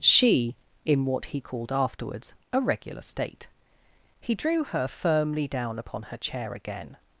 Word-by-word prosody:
She 130 - +9 0.3
in 140 -3 +4
what 130 -1 0
he 140 - -4
called 120 -2 -7
afterwards 130 -4 -2 0.2
"a 255 - +4
regular 265 - -2
state." - - -2 0.7
He 235 - -1
drew 320 +7 +2
her 130 - -1
firmly 150 -2 +1
down 120 -4 -3
upon 115 - -8
her - - -10
chair - - -4
again. - - -9
135 Hz, 150 wpm, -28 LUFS, 125-175 Hz, 0.7 s, She